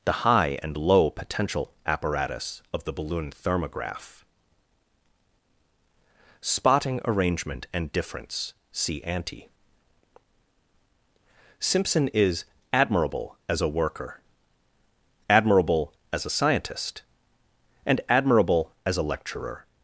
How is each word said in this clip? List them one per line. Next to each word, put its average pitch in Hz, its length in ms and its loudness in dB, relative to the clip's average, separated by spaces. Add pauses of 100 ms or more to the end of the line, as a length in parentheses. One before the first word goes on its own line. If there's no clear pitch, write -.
The - 180 -2
high 95 420 2
and 76 120 -6
low 80 360 4
potential - 600 -6 (120)
apparatus 71 760 -4 (100)
of - 120 -8
the 78 80 -4
balloon 78 380 -4
thermograph 76 920 -6 (2250)
Spotting 131 680 0
arrangement 87 680 -2
and 85 200 -4
difference, - 640 -8 (160)
see - 320 -6
ante. 90 480 -8 (2000)
Simpson 175 480 0
is 95 380 2 (280)
admirable 80 640 0 (100)
as 87 140 -2
a 85 60 2
worker, 78 560 -4 (1040)
admirable 92 640 6 (180)
as 82 140 -6
a - 60 -8
scientist, - 720 -2 (840)
and 131 240 0
admirable 110 640 4 (120)
as 90 100 0
a 85 60 -2
lecturer. 64 640 -8 (180)